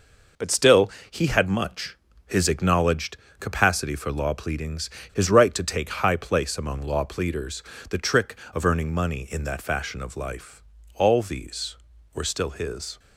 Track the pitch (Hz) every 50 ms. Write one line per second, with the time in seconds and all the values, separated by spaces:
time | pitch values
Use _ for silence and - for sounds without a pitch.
0 | _ _ _ _ _ _ _ _ 107 90 - - - 131 120 95 98 101 - -
1 | - - - - 165 143 120 113 98 92 98 110 - - - - - - - _
2 | _ _ _ - _ _ - 98 87 85 78 71 92 92 90 87 85 85 85 78
3 | - - - _ _ - - _ - - - - 104 95 90 - - 73 73 71
4 | - 73 69 73 71 73 76 - - 87 78 73 78 78 78 78 - - - -
5 | - - - - 98 87 98 90 - 127 - - 90 - - 80 76 - - -
6 | - 95 90 82 - - 98 82 73 - - - 76 73 69 67 69 73 73 73
7 | 71 - - - 92 87 73 76 65 76 - - - - - - - - - 92
8 | - - - 123 107 - - - - - - - 95 90 85 82 78 78 82 85
9 | 87 85 76 65 67 - - 78 73 71 69 67 - - 80 69 67 - - 65
10 | 65 64 - - 69 67 62 60 - - - - - - - - - - - -
11 | 92 107 117 120 110 95 82 64 - - - - - - - - - _ - -
12 | - _ _ - - - - - 90 69 69 - 85 71 58 - - - - _
13 | _ _ _